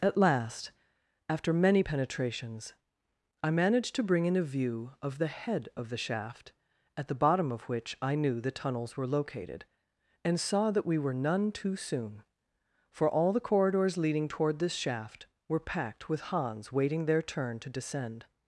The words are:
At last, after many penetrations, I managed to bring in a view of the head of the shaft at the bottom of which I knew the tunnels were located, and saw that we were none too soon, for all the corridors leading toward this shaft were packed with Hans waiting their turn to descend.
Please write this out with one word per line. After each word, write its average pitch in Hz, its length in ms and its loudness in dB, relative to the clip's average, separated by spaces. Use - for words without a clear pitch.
At 196 140 2
last, 135 540 2
after 160 240 0
many 190 300 6
penetrations, 123 920 -4
I 156 80 0
managed 196 460 2
to 262 60 0
bring 175 240 2
in 180 100 2
a 180 60 2
view 127 580 -2
of 139 180 -6
the 160 80 2
head 156 480 -4
of 117 140 -8
the 120 80 -4
shaft 113 560 -6
at 147 120 -6
the 135 100 -4
bottom 156 320 4
of 117 160 -6
which 120 340 -4
I 135 140 2
knew 139 240 2
the 127 120 -2
tunnels 120 440 -4
were 131 120 -4
located, 123 580 -4
and 170 160 2
saw 214 320 2
that 202 160 0
we 160 120 2
were 139 140 0
none 170 380 2
too 196 240 -4
soon, 110 480 -6
for - 200 0
all 170 240 4
the 233 80 2
corridors 190 560 4
leading 151 320 2
toward 156 300 0
this 165 140 0
shaft 117 540 -6
were 160 100 0
packed - 500 -6
with 156 120 0
Hans 117 500 -4
waiting 143 340 0
their 156 180 2
turn 120 360 -4
to 139 100 -10
descend. 123 580 -8